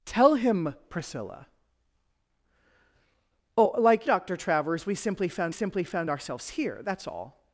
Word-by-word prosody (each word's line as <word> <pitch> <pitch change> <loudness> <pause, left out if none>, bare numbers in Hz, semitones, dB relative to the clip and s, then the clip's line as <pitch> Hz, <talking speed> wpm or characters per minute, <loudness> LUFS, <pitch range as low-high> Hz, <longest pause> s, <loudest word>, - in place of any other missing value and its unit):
"Tell 270 +6 +7
him, 215 - +1
Priscilla." - - -9 2.1
"Oh, 225 -2 +5
like 230 -1 +5
Doctor 185 -3 +1
Travers, 165 -1 -1
we 200 0 -2
simply 195 -2 -2
found 170 -2 -4
simply 190 0 -3
found 170 -3 -4
ourselves 145 -4 -6
here! 315 - -4
That's 195 -2 -6
all." - - -12
190 Hz, 125 wpm, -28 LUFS, 165-220 Hz, 2.1 s, Tell